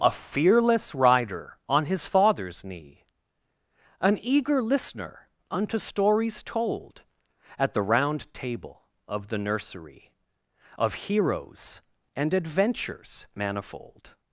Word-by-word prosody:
A - - +8
fearless 230 +6 +3
rider 125 -5 +3
on 145 +3 +4
his 185 -2 -3
father's 190 - +3
knee, 85 -7 -14 1.0
An 200 +2 +4
eager 275 +2 +2
listener 265 +4 -4 0.2
unto 215 +2 -1
stories 210 +1 +1
told 230 -1 -5 0.6
At - - 0
the 105 - +2
Round 140 +8 +1
Table 120 -3 -8 0.3
of 105 -1 -6
the 110 - -3
nursery, 105 -5 -6 0.7
Of 110 - -2
heroes 205 -1 -2 0.3
and 150 +5 -1
adventures 190 +6 -1
manifold. 100 0 -8
150 Hz, 105 wpm, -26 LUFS, -, 1.0 s, A